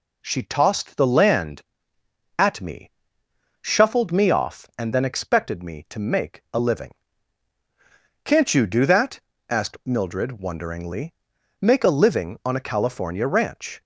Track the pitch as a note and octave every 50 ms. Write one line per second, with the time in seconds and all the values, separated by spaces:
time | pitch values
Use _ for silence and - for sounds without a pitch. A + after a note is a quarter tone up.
0 | _ _ _ _ _ - - C3+ - _ - C#3 D3 F3+ G3+ - - - - -
1 | C#3 B2+ B2 D3 F#3+ G#3+ D#3+ G2+ E2 D2+ C#2+ - _ _ _ _ _ _ _ _
2 | _ _ _ _ _ _ _ - F#3+ G3+ - - F#2+ E2+ C2+ - - _ _ _
3 | _ _ _ _ _ _ _ _ _ _ _ _ - - - - G#3+ G#3+ A3 B3
4 | A3+ E3 E3+ F#3+ G#3 F#3+ B2+ D2+ B1+ - - - - _ _ - A#2 A2+ A2+ B2+
5 | C3+ C3 - - - _ - A3+ - - G#2+ F2 F2+ E2+ D#2+ D2+ - _ - A2+
6 | G2+ A2 F3 F#3 - D#2 - - _ _ - A#2 A#2+ A#2+ A2 - - - - _
7 | _ _ _ _ _ _ _ _ _ _ _ _ _ _ _ _ _ _ _ _
8 | _ _ _ _ _ - D4 D#4+ C#4+ - - C#3+ A#2 F#2 F#2 A#2 C3 C#3+ F3+ G3+
9 | C4 C#4 - - _ _ _ _ _ - A#2+ A2+ G2+ - - - _ B2+ B2 A#2
10 | G2 F2 F2+ F#2 G#2+ C3+ B2+ G2 F#2 F2+ E2+ D#2+ E2 E2 E2+ E2+ E2+ F2 F2 G#2
11 | D3 E3 _ _ _ _ _ _ _ _ _ _ - G#3+ B3+ C4+ - G3 D3 C#3
12 | F#3 A#3 D3+ G#2+ E2+ E2+ A2 - _ B2+ B2+ C3 - - B2+ G#2 A2 B2+ - -
13 | F#2+ E2+ F2 F#2+ A#2 C3+ D#3 A3 A3+ - - _ - - - - _